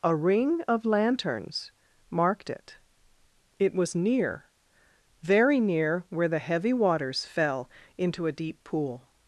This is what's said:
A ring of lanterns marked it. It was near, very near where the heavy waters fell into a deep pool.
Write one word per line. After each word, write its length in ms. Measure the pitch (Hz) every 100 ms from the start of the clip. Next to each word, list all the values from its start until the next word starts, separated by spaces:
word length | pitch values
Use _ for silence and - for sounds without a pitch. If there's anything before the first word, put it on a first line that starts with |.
A 120 | 170
ring 480 | 160 170 202 269 330
of 200 | - 233
lanterns 880 | 226 208 220 254 165 113 - - - _ _ _ _
marked 400 | 170 175 208 -
it. 280 | 120 - - _ _ _ _ _ _ _ _
It 140 | 196
was 220 | 185 170
near, 500 | 170 196 254 147 - _ _ _ _ _ _ _ _
very 360 | 160 202 254 285
near 460 | 214 165 156 175 -
where 200 | 165 170
the 100 | 160
heavy 320 | 151 170 214
waters 540 | 254 202 160 135 131
fell 440 | - - 151 131 127 - - -
into 280 | 180 160
a 60 | 165
deep 320 | 147 160 -
pool. 460 | - 160 143 120 _ _